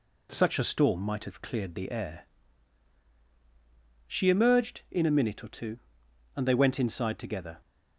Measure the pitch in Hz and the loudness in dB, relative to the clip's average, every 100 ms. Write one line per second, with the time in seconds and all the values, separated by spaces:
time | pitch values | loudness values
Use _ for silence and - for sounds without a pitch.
0 | _ _ _ - 175 - 123 - 139 87 | _ _ _ 0 2 2 -4 2 2 2
1 | 101 104 - - - 117 95 85 92 113 | -2 -4 -8 -12 -6 -6 -4 -6 -6 -4
2 | 87 80 - _ _ _ _ _ _ _ | -6 -10 -18 _ _ _ _ _ _ _
3 | _ _ _ _ _ _ _ _ _ _ | _ _ _ _ _ _ _ _ _ _
4 | _ - 185 185 240 247 240 - _ 180 | _ 0 2 4 6 4 2 -12 _ 0
5 | 160 147 113 104 113 - 113 117 _ _ | 2 4 2 -4 -14 -10 -8 -10 _ _
6 | _ _ _ - 127 127 135 131 120 - | _ _ _ -4 0 4 4 2 -2 0
7 | 113 110 101 98 82 80 _ _ _ | -4 -4 -6 -6 -6 -14 _ _ _